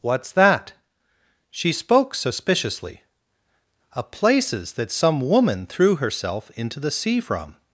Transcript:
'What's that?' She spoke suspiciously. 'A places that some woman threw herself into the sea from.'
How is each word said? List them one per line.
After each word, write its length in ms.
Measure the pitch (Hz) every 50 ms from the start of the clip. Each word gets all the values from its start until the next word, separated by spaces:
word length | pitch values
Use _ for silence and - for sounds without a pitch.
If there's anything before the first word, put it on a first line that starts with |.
'What's 300 | - 117 127 131 - -
that?' 420 | - 185 190 202 180 - - - - _ _ _ _ _ _ _ _ _ _ _ _ _ _ _
She 220 | - - - 170
spoke 440 | 151 - - - 233 269 269 269 -
suspiciously. 880 | - - 131 117 - _ - 185 - - 107 - - - 87 - - _ _ _ _ _ _ _ _ _ _ _ _ _ _ _ _ _ _ _
'A 100 | 127 120
places 680 | _ - - 202 220 269 277 254 - - 101 87 -
that 180 | - - 117 -
some 300 | - - - 160 156 143
woman 460 | 127 135 185 254 247 170 104 92 92
threw 300 | - - - 180 202 196
herself 540 | 143 139 113 - - - 90 92 107 - - -
into 240 | 113 117 113 - 147
the 100 | 139 151
sea 300 | - - - 220 240
from.' 400 | 240 - - 107 82 78 73 - _ _ _